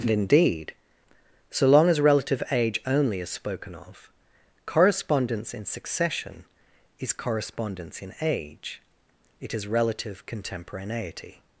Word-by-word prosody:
And, 120 - -1
indeed, 105 - +3 0.8
so 135 - +3
long 150 +5 +9
as 165 -4 +4
relative 145 -3 +4
age 115 -5 +1
only 130 -7 +2
is 90 - -7
spoken - - -7
of, - - -18 0.6
correspondence 135 - +2
in 115 -3 -8
succession - - -3 0.5
is - - -2
correspondence 105 -6 -5
in 95 -1 -12
age; 150 - -4 0.6
it - - -9
is 105 -2 -4
relative 110 -2 -2
contemporaneity. 95 0 -8
115 Hz, 115 wpm, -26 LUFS, 100-140 Hz, 0.8 s, long